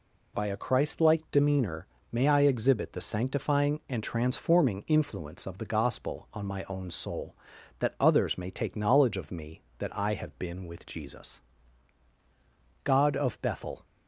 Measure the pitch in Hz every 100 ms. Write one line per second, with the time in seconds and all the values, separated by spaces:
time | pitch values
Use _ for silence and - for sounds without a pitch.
0 | _ _ _ - 107 98 - 127 151 -
1 | 160 160 _ 143 147 143 104 80 - _
2 | _ 117 139 143 143 123 113 113 85 90
3 | - 107 131 139 - 143 143 151 - 120
4 | - 120 123 120 - 175 139 98 - 156
5 | 151 98 76 - 98 95 107 107 120 -
6 | - 69 - 107 98 98 - 95 92 -
7 | 101 85 78 _ - - - _ 123 _
8 | 147 151 92 - 90 - 101 104 104 139
9 | 127 98 80 85 78 80 _ _ 101 110
10 | 104 104 82 _ 87 90 87 85 - -
11 | 69 - - - _ _ _ _ _ _
12 | _ _ _ _ _ _ _ _ - 135
13 | 147 139 135 - - 78 78 69 _ _